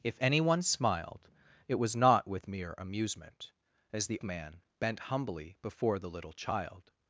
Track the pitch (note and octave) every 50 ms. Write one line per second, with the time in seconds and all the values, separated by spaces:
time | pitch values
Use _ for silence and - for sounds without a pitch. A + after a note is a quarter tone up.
0 | - A#2 - - C3 C3 C#3+ D#3 D#3+ E3 E3 F3 F3 - - - B2 A2 F#2 E2
1 | E2 - - - _ - _ _ _ - - _ _ - C3 - A#2+ G#2+ G#2 A#2
2 | B2 B2+ A#2+ G#2+ - G2 G2 F#2 - - G2 F#2+ F2+ E2+ E2 - F#2+ F#2 G2 G#2+
3 | A2 G#2 - E2 D#2+ - _ _ - - _ _ _ _ _ _ _ _ - G#2+
4 | G#2 - A2+ - - G2 F2+ E2+ D2+ D#2 E2+ F2 _ _ _ _ G#2+ A2+ A2+ -
5 | - - C3 C3+ C#3 A2+ F2+ D#2 D2+ E2 - _ - G#2+ - - B2 A2+ G2+ F#2+
6 | F2+ F2+ E2+ E2+ D#2+ D#2+ E2 - - - A2+ G#2 F2 - - F2+ _ _ _ _
7 | _